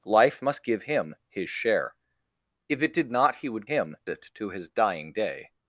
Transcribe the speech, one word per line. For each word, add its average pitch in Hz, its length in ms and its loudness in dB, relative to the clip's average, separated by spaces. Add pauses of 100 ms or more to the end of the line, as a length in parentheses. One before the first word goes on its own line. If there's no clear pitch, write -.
Life 107 360 6
must 139 220 -2
give 110 200 0
him 95 320 -4 (140)
his 90 200 -6
share. 92 460 -2 (720)
If 135 140 -2
it 147 120 0
did 143 180 0
not 127 260 4
he 143 120 -6
would 110 180 -6
him 95 320 -2 (120)
it - 260 -8
to 104 160 -6
his 90 180 -8
dying 87 440 0
day. 98 380 -6 (180)